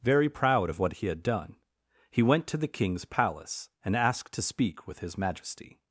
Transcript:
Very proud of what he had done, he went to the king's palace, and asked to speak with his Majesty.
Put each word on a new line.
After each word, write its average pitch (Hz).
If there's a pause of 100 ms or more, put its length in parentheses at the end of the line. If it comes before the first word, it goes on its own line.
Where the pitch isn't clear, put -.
Very 143
proud 123
of 80
what 92
he -
had 85
done, - (520)
he 117
went 147
to -
the 151
king's 92
palace, 82 (140)
and 113
asked 120
to -
speak -
with -
his 85
Majesty. - (100)